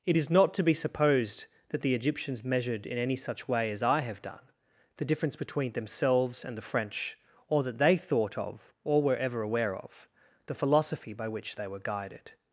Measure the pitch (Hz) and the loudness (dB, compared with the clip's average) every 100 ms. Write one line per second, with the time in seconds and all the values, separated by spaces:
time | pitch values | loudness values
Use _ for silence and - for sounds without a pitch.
0 | - 165 143 175 190 196 165 156 - - | 4 2 6 6 6 4 2 2 0 2
1 | 147 135 107 - - _ _ 147 135 120 | 4 4 2 -6 -14 _ _ -2 0 2
2 | 127 147 - 120 127 127 123 110 - 123 | 0 -2 -6 -6 -2 0 0 -4 -4 -4
3 | 123 127 - 117 - 120 113 104 120 131 | -2 -2 -4 -6 -2 0 0 0 2 2
4 | 120 101 98 - _ _ _ _ _ - | 0 -8 -12 -14 _ _ _ _ _ -6
5 | 135 151 151 - 117 - 131 117 110 - | -2 0 0 -4 -4 -2 -2 -4 -4 0
6 | 139 127 127 120 - 110 - 123 107 - | 4 4 2 -4 -8 -10 -4 -4 -2 -6
7 | - - _ _ _ 151 127 117 147 180 | -8 -10 _ _ _ 0 0 4 4 4
8 | - 131 104 - 98 107 - _ 151 147 | 2 0 0 -4 -8 -10 -20 _ 0 2
9 | 143 120 131 120 107 117 107 92 - - | 4 0 -2 -2 -2 0 0 -2 -10 -20
10 | - _ _ _ - 139 139 151 151 151 | -20 _ _ _ -12 -4 2 2 2 -6
11 | - 107 110 110 - - 101 98 104 101 | -8 -8 -6 -6 -8 -8 -8 -6 -6 -6
12 | 98 113 - _ _ | -6 -12 -18 _ _